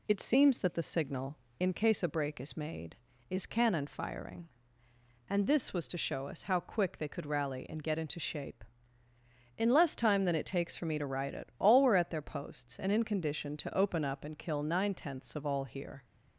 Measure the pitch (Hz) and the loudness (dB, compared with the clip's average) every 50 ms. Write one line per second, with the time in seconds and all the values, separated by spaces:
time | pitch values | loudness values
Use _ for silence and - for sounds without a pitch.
0 | _ - 208 - - - - 269 285 285 247 - - 175 - 170 160 - - 175 | _ 0 0 0 2 2 6 6 8 6 6 4 0 0 0 0 -4 0 0 -2
1 | 151 135 139 127 131 135 151 _ _ _ _ _ 185 185 175 - 214 226 214 - | 0 0 -2 -4 -4 -6 -8 _ _ _ _ _ -2 -2 0 2 2 2 2 2
2 | - 160 - 165 147 147 - - 139 - - 165 147 156 165 156 160 160 - - | 0 -2 0 -2 -2 -2 -4 -6 -8 -6 -6 -6 -6 -6 -6 -8 -10 -10 -12 -16
3 | _ _ _ _ _ _ 185 185 - - - 226 240 226 190 156 139 147 - - | _ _ _ _ _ _ -4 -4 -4 -2 0 2 2 2 2 0 -2 -4 -6 -8
4 | - - - - - - 180 175 170 170 _ _ _ _ _ _ _ _ _ _ | -6 -6 -6 -8 -8 -8 -10 -12 -14 -16 _ _ _ _ _ _ _ _ _ _
5 | _ _ _ _ _ - 196 202 196 214 294 285 - - - 175 165 - - 165 | _ _ _ _ _ -2 0 0 4 4 4 2 2 0 -4 -4 -4 -4 -6 -6
6 | - - 156 135 135 143 160 - - - 190 175 175 - - - 202 175 - - | -4 -4 -4 -4 -4 -6 -6 -8 -2 0 -2 -2 -2 -2 0 0 0 0 0 -6
7 | 156 147 - - 156 147 151 143 143 139 131 131 - - - 156 147 160 156 156 | -6 -4 -4 -6 -4 -2 -2 0 0 -2 -4 -6 -8 -6 -8 -4 -2 -2 -2 -2
8 | 160 147 - 170 - - - 151 143 151 - _ - - _ _ _ _ _ _ | -2 -6 -6 -8 -8 -6 -6 -6 -6 -6 -10 _ -18 -18 _ _ _ _ _ _
9 | _ _ _ _ _ _ _ _ _ _ _ - 226 233 247 302 349 294 - - | _ _ _ _ _ _ _ _ _ _ _ 0 2 6 6 6 6 6 4 2
10 | 233 220 202 196 196 180 165 156 - - - 175 170 170 - - 180 160 156 151 | 4 4 4 4 4 2 2 0 0 0 0 -2 -2 -2 -4 -4 -2 -2 -2 -2
11 | 147 135 135 135 139 139 - 113 - - _ _ - 202 240 269 277 262 214 180 | -2 -2 -2 -2 -2 -4 -6 -8 -10 -12 _ _ 6 8 8 8 8 6 6 4
12 | 170 - - 156 156 - - 143 147 - - - - - - - - 190 202 220 | 4 2 -2 -6 -6 -4 -6 -6 -6 -6 -10 -12 -12 -10 -8 -4 0 2 2 2
13 | 220 - 214 190 160 151 151 - - 143 147 151 - - - - 196 202 - 165 | 2 0 0 0 0 -2 -2 -2 -4 -6 -6 -4 -6 -2 2 2 2 2 2 -2
14 | 151 139 135 - - 151 156 - - - 156 147 147 151 165 180 202 208 190 - | -2 -2 -4 -4 -8 -10 -10 -8 -6 -4 -2 -2 0 0 0 0 0 0 -2 -4
15 | - 151 135 135 - - - 147 147 147 139 139 135 131 - 135 - - - 135 | -6 -8 -8 -8 -10 -8 -8 -4 -2 -2 -2 -2 -2 -4 -8 -10 -10 -8 -12 -14
16 | _ _ _ _ _ _ _ | _ _ _ _ _ _ _